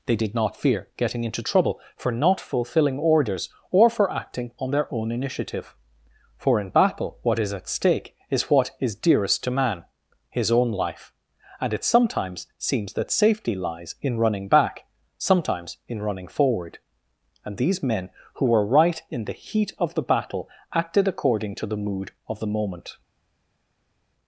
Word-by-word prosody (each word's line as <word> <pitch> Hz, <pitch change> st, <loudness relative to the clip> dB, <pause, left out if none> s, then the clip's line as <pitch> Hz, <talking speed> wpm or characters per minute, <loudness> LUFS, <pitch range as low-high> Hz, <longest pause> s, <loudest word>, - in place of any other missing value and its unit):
They 120 Hz, -4 st, +2 dB
did 110 Hz, -1 st, -2 dB
not 110 Hz, -4 st, -1 dB
fear -, -, 0 dB
getting 120 Hz, -1 st, -1 dB
into 115 Hz, -2 st, -4 dB
trouble -, -, +2 dB, 0.2 s
for 125 Hz, -, -2 dB
not 160 Hz, +11 st, +3 dB
fulfilling 135 Hz, +2 st, 0 dB
orders 145 Hz, -, +2 dB, 0.2 s
or 215 Hz, +6 st, +8 dB
for 205 Hz, -4 st, +1 dB
acting 120 Hz, -1 st, -6 dB
on 130 Hz, 0 st, -3 dB
their 145 Hz, 0 st, 0 dB
own 110 Hz, -1 st, -2 dB
initiative, 125 Hz, +2 st, -5 dB, 0.6 s
for 125 Hz, -5 st, +2 dB
in 100 Hz, -2 st, -5 dB
battle -, -, +2 dB
what -, -, +2 dB
is 100 Hz, -2 st, -1 dB
at 95 Hz, -2 st, -8 dB
stake -, -, +1 dB, 0.2 s
is -, -, +1 dB
what -, -, +4 dB
is 120 Hz, -6 st, -1 dB
dearest 105 Hz, -, +3 dB
to 125 Hz, -, -1 dB
man, 125 Hz, -10 st, 0 dB, 0.4 s
his -, -, 0 dB
own 120 Hz, 0 st, +4 dB
life, 95 Hz, -5 st, -4 dB, 0.5 s
and -, -, -2 dB
it -, -, -2 dB
sometimes 220 Hz, -, +2 dB
seems 100 Hz, -3 st, -2 dB
that -, -, -3 dB
safety 210 Hz, -, +3 dB
lies 85 Hz, -2 st, -6 dB
in 125 Hz, -5 st, -1 dB
running 105 Hz, -4 st, +1 dB
back, -, -, +4 dB, 0.3 s
sometimes 90 Hz, -, 0 dB
in 115 Hz, -3 st, -6 dB
running 95 Hz, -4 st, -4 dB
forward; 115 Hz, -, 0 dB, 0.6 s
and 100 Hz, -1 st, -8 dB
these 180 Hz, -, 0 dB
men 110 Hz, -8 st, -1 dB, 0.3 s
who -, -, 0 dB
were 115 Hz, -4 st, +4 dB
right 160 Hz, +8 st, +4 dB
in 115 Hz, -3 st, -5 dB
the -, -, -5 dB
heat 215 Hz, -1 st, -2 dB
of -, -, -1 dB
the -, -, 0 dB
battle -, -, -1 dB, 0.3 s
acted 170 Hz, +4 st, +2 dB
according 110 Hz, -, -1 dB
to 110 Hz, -, -4 dB
the 110 Hz, 0 st, -3 dB
mood 100 Hz, -2 st, -4 dB, 0.2 s
of 110 Hz, -, -5 dB
the 110 Hz, -, -4 dB
moment. 105 Hz, -4 st, -4 dB
115 Hz, 170 wpm, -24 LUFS, 100-145 Hz, 0.6 s, or